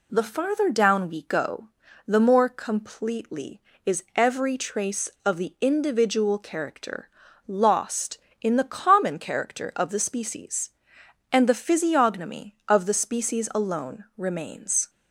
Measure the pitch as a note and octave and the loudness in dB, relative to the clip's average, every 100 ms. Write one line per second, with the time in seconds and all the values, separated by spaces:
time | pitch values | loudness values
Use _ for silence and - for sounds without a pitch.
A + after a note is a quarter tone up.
0 | _ G#3+ A3 - F4+ G#4 G4+ A3+ G3+ G3 | _ -2 -2 -4 -4 0 0 4 4 4
1 | F3+ E3 - F3 - - - _ _ - | -2 -8 -2 -2 -2 -6 -12 _ _ -18
2 | - G#3+ A3+ B3+ B3 - - G#3+ G#3+ - | 0 4 6 6 4 -2 -4 -4 -4 -8
3 | A3 A#3 - D3+ - - _ _ - F3+ | -6 -6 -8 -10 -10 -14 _ _ -2 -2
4 | _ - A#3+ B3+ C4+ C4 - A3 G3 G3+ | _ 2 2 2 -4 -4 -6 -4 -4 -4
5 | - _ G3+ E3+ F#3 _ C4 D4+ D4 A#3 | -8 _ -2 -2 -6 _ 0 2 0 0
6 | A3+ A3 G#3 G#3 - D#3+ C#3 - - - | 2 2 0 -2 -4 -8 -8 -10 -12 -12
7 | - _ - _ - F#3+ A3 F3+ - - | -14 _ -20 _ -10 2 4 4 0 -8
8 | - - _ _ A3 A#3+ C4 - F#4 G4+ | -8 -12 _ _ 0 0 -2 -2 4 4
9 | B3 D#3 - C3+ - - - - F3 G#3 | 4 -4 -6 -6 -6 -10 -10 -4 -2 -2
10 | - A#3+ A3 - - - - _ _ - | -4 -4 -8 -10 -8 -8 -8 _ _ -20
11 | - _ _ C4 A#3+ G#3 - E4+ E4+ D#4+ | -20 _ _ 4 4 2 2 0 2 4
12 | A#3 F#3+ E3 - G#3 _ - G#3 F3+ G#3 | 2 0 -10 -12 -16 _ 2 2 4 -2
13 | - A#3 A#3 A3+ A3 G#3+ G3+ E3 C3 G#3+ | -2 -4 -2 -4 -2 -2 -2 -4 -6 -12
14 | - - F#3 F3 C3 - G#3+ - - _ | -18 -6 -4 -4 -8 -12 -4 -4 -4 _
15 | _ | _